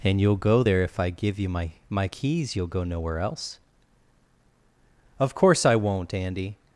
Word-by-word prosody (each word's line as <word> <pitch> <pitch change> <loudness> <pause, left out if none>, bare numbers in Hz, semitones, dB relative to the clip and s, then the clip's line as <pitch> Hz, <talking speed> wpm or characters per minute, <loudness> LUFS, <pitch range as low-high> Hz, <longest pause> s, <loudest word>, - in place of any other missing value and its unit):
"And 95 0 +2
you'll 105 +1 +4
go 110 +6 +4
there 95 -6 +3
if 90 - -6
I 90 -2 +1
give 100 +3 -4
you 95 -2 -2
my 85 -2 -4 0.2
my 100 -1 -1
keys 135 - -3
you'll 90 -3 -3
go 90 +1 -4
nowhere 80 -2 -5
else?" - - -5 1.6
"Of 135 0 +1
course 185 -1 +5
I 115 - +7
won't, 100 -5 -1
Andy!" 95 +1 -5
95 Hz, 180 wpm, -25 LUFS, 90-105 Hz, 1.6 s, I